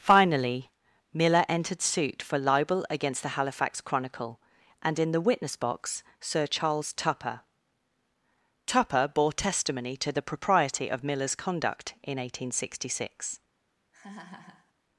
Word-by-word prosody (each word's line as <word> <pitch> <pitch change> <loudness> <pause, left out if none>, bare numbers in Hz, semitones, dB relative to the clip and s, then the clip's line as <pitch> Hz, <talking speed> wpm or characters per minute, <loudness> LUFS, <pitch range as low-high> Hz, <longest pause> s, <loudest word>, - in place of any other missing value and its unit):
Finally, 140 -10 +6 0.4
Miller 165 +1 +6
entered 170 +2 -1
suit 165 -6 +1
for 145 - -1
libel 140 +7 +3
against 145 -3 -2
the - - -4
Halifax 135 -1 -1
Chronicle, 130 -4 -4 0.4
and 160 0 0
in 160 0 +2
the 165 0 +2
witness 245 +7 +1
box - - -3 0.2
Sir 155 -3 -1
Charles 150 0 0
Tupper - - -2 1.2
Tupper 145 - +3
bore 150 +1 +2
testimony 140 -9 -1
to 145 - -1
the 145 0 -2
propriety 155 -3 +2
of 130 0 -4
Miller's 135 -2 -1
conduct 185 -4 -3
in 140 -1 -6
eighteen 125 0 -6
sixty 125 - -3
six. - - -6
150 Hz, 125 wpm, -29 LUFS, 135-165 Hz, 1.2 s, Finally